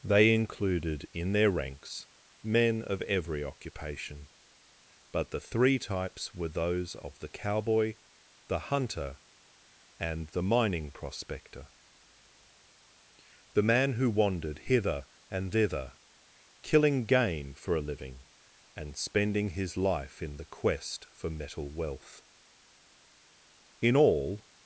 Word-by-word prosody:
They 105 +2 +8
included 90 -8 0
in 85 +3 -2
their 105 0 +6
ranks 70 -6 -6 0.3
men 115 +1 +3
of 100 -3 -3
every 80 -6 -1
occupation; 75 -1 -9 0.8
but - - -1
the - - -4
three 130 +3 +4
types 95 -6 -5
were 85 -2 -4
those 85 +2 -2
of - - -13
the - - -10
cowboy, 110 +1 0 0.5
the - - -3
hunter, 105 - -2 0.8
and 80 -1 -4
the 90 +2 -2
mining 95 -8 +2
prospector - - -10 1.9
the 105 +2 +4
man 130 +4 +5
who 125 +1 +3
wandered 95 -8 +1
hither 100 - +1 0.2
and 95 -1 -4
thither, 90 - 0 0.6
killing 150 -4 +5
game 95 - +2
for 80 - -2
a 80 - 0
living, 65 -3 -8 0.6
and 75 -1 -9
spending 105 0 +1
his 95 -3 -4
life 95 -7 -1
in 75 -2 -7
the - - -11
quest - - -2
for - - -7
metal 75 -2 -7
wealth. 80 +1 -8 1.6
In 120 +2 +6
all 105 - +5
95 Hz, 115 wpm, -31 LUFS, 75-110 Hz, 1.9 s, They